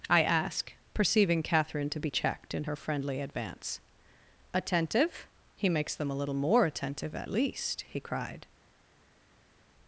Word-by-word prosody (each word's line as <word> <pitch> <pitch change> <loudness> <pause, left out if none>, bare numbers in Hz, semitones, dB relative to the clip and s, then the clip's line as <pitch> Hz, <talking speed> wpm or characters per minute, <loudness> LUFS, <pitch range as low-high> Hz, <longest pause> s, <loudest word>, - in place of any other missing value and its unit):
I - - +8
ask, - - +1 0.2
perceiving 195 -5 +4
Catherine 155 -3 +1
to 155 - -2
be 150 -1 -2
checked 130 - -1
in 150 - -2
her 150 0 -3
friendly 140 -2 -3
advance. 140 - -5 0.7
"Attentive? 185 - +2 0.3
He 195 - +2
makes 155 -4 +1
them 145 -2 -3
a 140 - -3
little 140 0 -2
more 180 - +5
attentive 145 0 -4
at - - -6
least," 255 +7 -1
he - - -6
cried. - - -6
155 Hz, 140 wpm, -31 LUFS, 145-185 Hz, 0.7 s, I